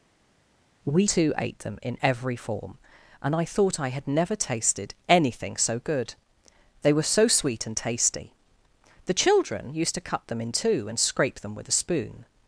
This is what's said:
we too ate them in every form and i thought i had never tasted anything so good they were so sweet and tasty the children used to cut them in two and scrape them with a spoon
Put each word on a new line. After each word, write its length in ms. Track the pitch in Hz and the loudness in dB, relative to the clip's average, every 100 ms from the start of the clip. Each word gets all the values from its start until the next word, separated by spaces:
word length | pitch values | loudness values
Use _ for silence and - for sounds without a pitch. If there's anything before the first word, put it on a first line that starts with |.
| _ _ _ _ _ _ _ _ | _ _ _ _ _ _ _ _
we 220 | - 160 | 0 2
too 320 | 208 - 156 - | 4 4 2 2
ate 220 | 110 - | -4 -6
them 180 | - 101 | -10 -8
in 160 | 123 117 | -8 0
every 340 | 139 123 127 120 | 0 0 -4 -6
form 420 | - 104 95 - _ - - - | -6 -8 -8 -16 _ -20 -20 -6
and 120 | 139 | -2
i 120 | 160 165 | 0 0
thought 340 | - 196 180 | 2 2 2
i 80 | 135 | -4
had 180 | 135 - | -4 0
never 300 | 147 175 214 | 0 0 -2
tasted 580 | - 117 - - 101 - - | -2 0 -2 -2 -8 -12 4
anything 480 | 175 139 - 101 104 | 4 4 0 -8 -2
so 240 | - 117 | -2 -2
good 340 | - 147 117 - _ _ _ _ _ _ | -2 -4 -4 -10 _ _ _ _ _ _
they 100 | 147 | 4
were 120 | 151 | 4
so 220 | 151 - 233 | 2 4 4
sweet 400 | - 147 113 117 | 4 0 -4 -6
and 80 | |
tasty 600 | 110 120 117 - - - _ _ _ _ _ _ - - | -4 -4 0 0 -2 -12 _ _ _ _ _ _ -12 -4
the 80 | |
children 580 | 185 349 415 - 101 - | 2 4 4 2 -6 -6
used 200 | 156 160 | -2 -2
to 80 | - | -4
cut 240 | - 160 - | -6 -6 -4
them 160 | - | -4
in 100 | 117 | -4
two 360 | - 226 180 104 | 0 0 0 -2
and 100 | 117 | -2
scrape 400 | - - 143 - | 0 2 0 0
them 140 | 104 | -12
with 140 | 104 - | -12 -2
a 60 | |
spoon 520 | - - 170 107 110 117 _ | -2 0 -2 -2 -12 -20 _